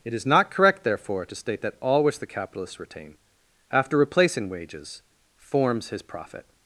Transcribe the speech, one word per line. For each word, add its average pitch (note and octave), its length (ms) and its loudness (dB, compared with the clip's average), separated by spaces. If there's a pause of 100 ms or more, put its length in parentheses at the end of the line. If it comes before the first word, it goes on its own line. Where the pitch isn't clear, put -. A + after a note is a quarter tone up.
It A2+ 100 -8
is A2+ 120 -6
not D#3+ 260 4
correct, F#3+ 320 4
therefore, G2 420 -2
to G2 100 -16
state - 260 -8
that G#2+ 200 -6
all C3+ 220 2
which D3 160 0
the - 80 -10
capitalist F#2+ 520 -10
retain D#2 360 -16 (560)
after C3+ 260 2
replacing C#3+ 520 2
wages E2 520 -12 (360)
forms B2 520 0
his G#2 120 -8
profit. - 440 -14 (200)